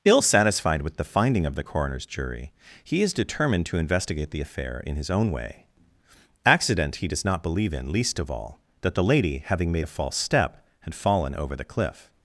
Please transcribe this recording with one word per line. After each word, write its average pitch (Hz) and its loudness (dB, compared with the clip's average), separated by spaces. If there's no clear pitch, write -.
Ill 226 8
satisfied 101 4
with - -6
the 82 -4
finding 104 2
of 69 -2
the 71 -6
Coroner's 69 -4
jury, 64 -8
he 175 0
is 196 0
determined 113 0
to - -4
investigate 80 -2
the 76 -4
affair 65 -8
in 73 -4
his 73 -4
own 104 2
way. 58 -8
Accident 104 2
he 92 -4
does - -4
not 92 0
believe 90 0
in 65 -6
least 117 -2
of 71 -4
all, 58 -10
that 92 0
the 92 2
lady 90 2
having 87 0
made 82 0
a 76 -2
false - -6
step, - 0
had 82 -12
fallen 87 0
over 71 -6
the 64 -10
cliff. - -6